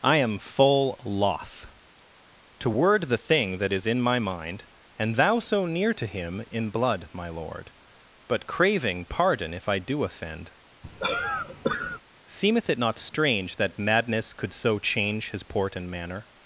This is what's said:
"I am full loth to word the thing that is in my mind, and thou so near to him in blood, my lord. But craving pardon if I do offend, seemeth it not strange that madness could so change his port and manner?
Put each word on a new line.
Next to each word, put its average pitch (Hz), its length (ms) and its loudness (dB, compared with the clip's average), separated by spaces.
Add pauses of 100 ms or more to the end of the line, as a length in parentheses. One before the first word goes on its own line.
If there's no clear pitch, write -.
"I 143 140 6
am 110 220 2
full 139 640 4
loth 98 600 -2 (880)
to 120 140 0
word 175 360 4
the 123 120 0
thing 104 420 2
that 98 140 0
is 95 140 0
in 120 140 2
my 123 200 2
mind, 90 440 -6 (320)
and 110 200 0
thou 202 240 4
so 196 260 0
near 185 280 0
to 117 120 -4
him 92 460 -6
in 113 180 -2
blood, 107 420 0
my 87 160 -8
lord. 82 440 -10 (560)
But - 180 0
craving 127 600 2
pardon 131 460 0
if 87 160 -6
I 98 100 2
do 131 260 -2
offend, 85 480 -10 (1700)
seemeth 214 440 2
it 135 100 0
not 117 220 0
strange 110 560 0
that 98 240 -2
madness 110 540 2
could 98 200 -6
so 110 260 0
change 107 500 -2
his 95 140 -6
port 98 320 -2
and 90 140 -6
manner? 90 380 -8 (180)